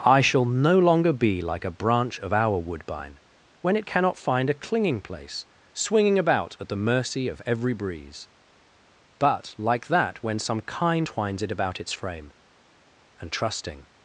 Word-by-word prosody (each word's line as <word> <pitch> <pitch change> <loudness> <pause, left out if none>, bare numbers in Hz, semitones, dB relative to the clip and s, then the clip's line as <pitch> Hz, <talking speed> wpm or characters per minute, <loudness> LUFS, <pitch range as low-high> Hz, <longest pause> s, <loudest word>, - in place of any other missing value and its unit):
I 135 - +9
shall 130 0 +5
no 140 +9 +5
longer 170 -1 +6
be 110 -8 +1
like 85 -1 -5
a 95 - -4
branch 115 +6 0
of - - -5
our 110 -1 +3
woodbine 75 -4 -9 0.4
when 180 +4 +2
it 215 0 -1
cannot 180 -2 +1
find 130 +2 0
a 145 - +2
clinging 190 - -1
place, 85 -7 -10 0.3
swinging 205 -2 +3
about 175 -3 +1
at - - -11
the 105 - -4
mercy 125 +5 0
of - - -8
every 120 +1 -1
breeze; 85 -10 -9 0.9
but - - +1
like 115 +4 -1
that 175 -5 +1
when 110 -1 -2
some 110 0 -2
kind 165 +4 0
twines 100 -6 -4
it 105 - -4
about 95 -2 -3
its - - -6
frame, 80 -6 -8 0.9
and - - -12
trusting. 70 -3 -4
120 Hz, 165 wpm, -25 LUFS, 95-160 Hz, 0.9 s, I